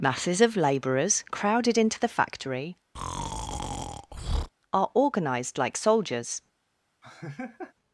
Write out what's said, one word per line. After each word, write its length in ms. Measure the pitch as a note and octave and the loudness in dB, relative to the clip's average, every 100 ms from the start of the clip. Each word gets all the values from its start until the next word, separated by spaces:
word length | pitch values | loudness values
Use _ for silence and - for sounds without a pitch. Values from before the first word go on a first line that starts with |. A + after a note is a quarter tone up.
Masses 380 | C3+ B2+ F3 F3+ | 2 0 -2 4
of 160 | A3+ G#3+ | 4 6
labourers, 640 | D3 C#3 C3 C3 F3 - - | 2 2 2 2 2 0 -2
crowded 480 | - G#3 A3+ A#3+ A3+ | -2 2 4 4 6
into 220 | A3 - | 4 2
the 80 | A#3 | -2
factory, 680 | - - - C3+ B2+ D#3 F3+ _ - G1+ G1+ G1+ - - - G1+ G1+ G1+ - - - - - - _ _ | 0 0 -2 -6 -6 -8 -14 _ -12 -8 -8 -6 -8 -8 -8 -8 -8 -10 -12 -14 -10 -2 -2 -2 _ _
are 200 | F#3 F#3+ | -2 2
organised 640 | - C#4 - D3+ B2 B2 - | 2 2 0 -2 -2 -4 -2
like 220 | B2 - | -2 2
soldiers. 680 | G#3+ A3+ F3+ A#2+ A#2+ - _ _ _ _ _ _ - - D#3+ C#3+ B3+ - D#4+ _ _ | 2 2 2 -4 -6 -12 _ _ _ _ _ _ -20 -14 -14 -12 -14 -14 -18 _ _